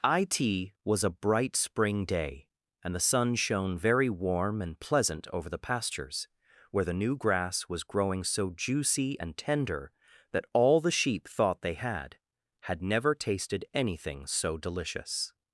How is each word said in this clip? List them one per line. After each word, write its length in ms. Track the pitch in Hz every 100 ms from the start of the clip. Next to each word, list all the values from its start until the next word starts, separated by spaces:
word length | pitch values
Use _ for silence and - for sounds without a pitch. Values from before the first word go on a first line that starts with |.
I 200 | 127 170
T 480 | 190 - 123 95 92 _
was 200 | - 104
a 80 | 98
bright 440 | 82 104 110 131
spring 500 | - - - 107 104
day, 420 | 95 90 76 67 _ _ _ _
and 120 | 87
the 120 | 90 -
sun 280 | 127 120
shone 420 | 120 - 104 95 87
very 320 | 110 123 131
warm 500 | 90 92 90 98 107
and 200 | 87 78
pleasant 480 | - 147 120 80 -
over 160 | 90 82
the 120 | 87
pastures, 680 | - 123 - - 69 - - _ _ - _
where 140 | 98
the 80 | 87
new 220 | 87 110
grass 540 | 139 107 92 90 - -
was 140 | 87
growing 400 | - 101 98 95
so 260 | 90 - 95
juicy 720 | 87 - 139 139 - 135 139
and 160 | 85 80
tender 560 | - 147 123 76 69 _ _ - _
that 140 | 101 -
all 260 | 120 127 160
the 120 | 165
sheep 360 | - 147 98 -
thought 320 | - 104 87
they 140 | 87
had 420 | 80 123 95 67 - _ _ _ _
had 200 | - 87
never 320 | 92 110 139
tasted 520 | 147 - 98 - 98 -
anything 520 | 143 123 82 82 69 69
so 320 | - 85 80
delicious. 760 | 90 87 - - - - - _ _